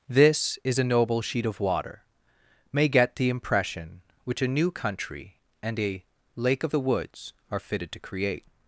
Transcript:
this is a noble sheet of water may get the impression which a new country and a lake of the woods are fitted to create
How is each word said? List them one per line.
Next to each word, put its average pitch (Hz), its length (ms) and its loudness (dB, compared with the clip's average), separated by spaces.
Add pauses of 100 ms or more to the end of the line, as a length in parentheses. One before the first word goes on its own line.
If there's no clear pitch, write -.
this 147 540 6
is 131 160 0
a 131 40 2
noble 120 380 2
sheet 113 240 -4
of 107 140 -4
water 92 440 -2 (720)
may 147 140 2
get 127 300 4
the 127 120 2
impression 92 720 -2 (240)
which 123 160 -4
a 131 60 0
new 147 240 0
country 95 680 -8 (240)
and 113 160 -4
a 98 260 -4 (320)
lake 127 280 0
of 156 100 -2
the 147 100 2
woods 123 520 -2 (180)
are 101 80 -4
fitted 87 340 -6
to 87 60 -12
create 95 460 -4 (220)